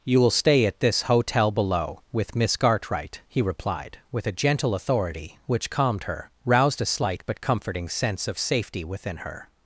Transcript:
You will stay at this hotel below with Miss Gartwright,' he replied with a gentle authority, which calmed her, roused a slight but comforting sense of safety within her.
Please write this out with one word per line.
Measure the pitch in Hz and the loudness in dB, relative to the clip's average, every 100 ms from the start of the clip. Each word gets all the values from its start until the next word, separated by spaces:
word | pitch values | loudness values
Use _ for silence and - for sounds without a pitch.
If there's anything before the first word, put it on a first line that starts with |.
You | - 127 | 4 4
will | 120 | 6
stay | - - 143 | 4 4 6
at | 107 - | 4 2
this | 123 - | 0 0
hotel | - 120 - 127 107 | 2 2 4 2 2
below | 107 98 87 78 - _ | 2 0 0 -2 -8 _
with | 117 101 | -4 -2
Miss | 117 113 - | 0 0 2
Gartwright,' | 123 110 - 85 73 - _ | 2 2 -2 -6 -6 -16 _
he | - | 0
replied | 98 87 - - - - _ | 0 -2 -6 -6 -10 -18 _
with | 120 | -6
a | 104 | -4
gentle | 90 143 143 135 | -2 0 2 0
authority, | 98 - 123 90 78 78 - | 0 0 0 0 -6 -12 -16
which | - 120 - | -2 -2 -2
calmed | - 135 107 | 0 0 0
her, | - - - _ | -4 -8 -10 _
roused | 120 123 139 - | 2 4 4 0
a | 117 | -4
slight | - 104 92 - | -2 -2 -4 -6
but | 107 | -4
comforting | - 123 - 90 85 | -2 -2 -2 -6 -6
sense | - 117 95 - | -4 -2 -2 -6
of | - | -4
safety | - 123 - 92 | -2 -2 -2 -8
within | 80 95 101 82 | -8 -8 -8 -8
her. | - 78 - _ | -10 -12 -18 _